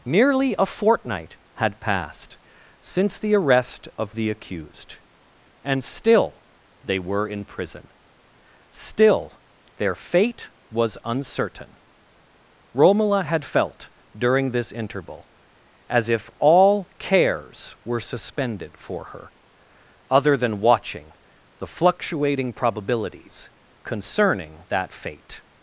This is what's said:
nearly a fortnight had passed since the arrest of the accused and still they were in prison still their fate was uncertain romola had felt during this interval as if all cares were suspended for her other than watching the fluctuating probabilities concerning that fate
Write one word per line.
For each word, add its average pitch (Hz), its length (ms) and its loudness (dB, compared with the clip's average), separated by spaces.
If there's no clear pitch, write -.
nearly 262 520 2
a 190 80 2
fortnight 120 720 -2
had 107 260 -2
passed 90 560 -4
since - 400 -2
the 208 160 0
arrest 135 520 2
of 107 180 -6
the 110 160 0
accused - 680 -10
and 135 200 -2
still 185 580 2
they 95 140 0
were 98 300 -2
in 101 180 -8
prison - 420 -12
still 131 600 2
their 101 160 0
fate - 560 -2
was 113 340 0
uncertain 117 720 -6
romola 202 500 4
had 156 220 -2
felt - 460 -2
during 127 340 2
this 120 200 -2
interval 87 580 -10
as 117 200 2
if 113 300 -2
all 190 500 4
cares 104 840 -2
were 117 160 -4
suspended 113 800 -6
for 85 280 -10
her - 280 -18
other 139 280 4
than 113 240 -2
watching 104 500 0
the 92 100 -8
fluctuating 143 840 -2
probabilities 107 960 -4
concerning 98 840 -2
that 92 240 -4
fate - 480 -14